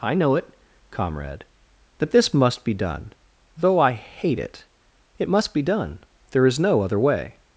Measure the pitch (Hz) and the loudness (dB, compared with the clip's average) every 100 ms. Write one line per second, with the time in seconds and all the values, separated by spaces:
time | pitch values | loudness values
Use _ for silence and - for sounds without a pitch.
0 | 110 170 151 139 - _ _ _ _ - | 0 0 2 2 -2 _ _ _ _ -6
1 | 90 76 71 71 - _ _ _ _ _ | -4 -4 -10 -12 -16 _ _ _ _ _
2 | 156 240 233 147 123 - - 98 95 73 | 2 2 4 2 2 0 -6 -4 -4 -6
3 | 110 - _ _ _ - 180 180 135 113 | -12 -20 _ _ _ -2 0 4 2 0
4 | - - 175 117 - - - _ _ _ | -14 -6 -4 -4 -6 -12 -20 _ _ _
5 | _ _ 175 196 - 151 143 208 87 85 | _ _ -2 0 0 -4 -2 -4 -6 -10
6 | _ _ _ 135 131 127 185 135 95 101 | _ _ _ 2 4 2 0 0 0 0
7 | 135 107 65 _ _ | 0 0 -6 _ _